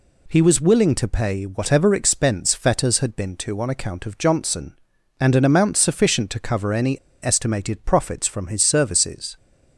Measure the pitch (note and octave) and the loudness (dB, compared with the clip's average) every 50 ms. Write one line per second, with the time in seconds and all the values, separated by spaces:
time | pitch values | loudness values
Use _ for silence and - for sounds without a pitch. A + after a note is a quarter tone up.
0 | _ _ _ _ _ - - D#3+ D#3+ F3 D#3+ C3 D3 E3+ A3+ A#3+ A3 E3 A#2+ - | _ _ _ _ _ 0 2 4 6 6 4 4 4 4 4 6 4 2 2 0
1 | - G2 - - A#2 G2+ G2 G2 G2 G2 G2 - G#2 - C#3 D3 E3+ G#3 G3+ - | 0 -2 0 -2 0 -2 -2 -4 -6 -8 -6 -6 0 2 2 4 4 4 2 2
2 | - - - - D3 C3+ G#2+ F2 - - - - - B2+ A2+ - - B2+ A#2 - | 0 -2 0 2 0 0 0 0 -2 -4 -4 0 0 0 0 2 0 0 0 0
3 | C#3 A#2+ - - G2+ F#2+ F2+ - - - G#2 G2+ A#2 B2+ C3+ - - G#2 F2 F2+ | -2 -4 -4 -6 -8 -8 -8 -8 -8 -8 -6 -6 -4 -6 -6 -6 -6 -8 -8 -8
4 | - A2 G#2 _ - D#3+ E3 D#3 - - - F2+ C#2 - - _ _ _ _ _ | -10 -12 -10 _ 0 2 2 2 -2 -6 -6 -6 -8 -12 -16 _ _ _ _ _
5 | _ _ _ _ C3 C3 B2+ C3+ C3+ C#3 C#3+ F3 G3+ G#3 E3+ - - - - - | _ _ _ _ 2 4 4 4 4 4 4 4 2 2 0 0 0 -2 2 0
6 | G#3+ E3+ - - G#2+ F#2+ - G#2+ - - A#2+ G#2 G2+ G#2 G#2 A2+ B2 C3 C3+ - | 0 0 2 -2 -4 -6 -8 -8 -4 -4 -4 -2 -2 -2 -2 0 0 -2 -4 -6
7 | _ _ _ _ - B2+ - - - A#2 A2 G#2 G2 - G#2+ - - - F#3+ D#3+ | _ _ _ _ -4 -2 -2 0 0 -2 -2 -2 -4 -6 -8 -6 -2 0 0 0
8 | - - - - - - - G#2+ F#2 E2 G#2+ G2 - - - D3 D3 G#2 F2 - | 0 -2 -8 -6 -6 -6 -6 -6 -8 -6 -4 -2 0 0 2 0 0 0 0 -2
9 | - F2 E2+ - - - - _ _ _ _ _ _ _ _ | -2 -2 -6 -12 -14 -16 -16 _ _ _ _ _ _ _ _